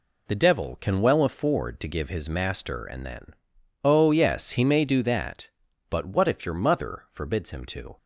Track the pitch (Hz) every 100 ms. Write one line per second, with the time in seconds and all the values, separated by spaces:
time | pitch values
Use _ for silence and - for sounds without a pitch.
0 | _ _ - 101 175 139 69 64 - 95
1 | 113 151 139 - 147 131 60 - 80 80
2 | 73 90 76 85 95 95 - 62 50 64
3 | 65 58 - _ _ _ _ _ 143 156
4 | 156 156 135 64 - - 131 147 143 131
5 | 117 117 65 - - _ _ _ _ 82
6 | 90 143 185 95 90 82 120 170 57 -
7 | _ - 71 110 - 67 64 - - -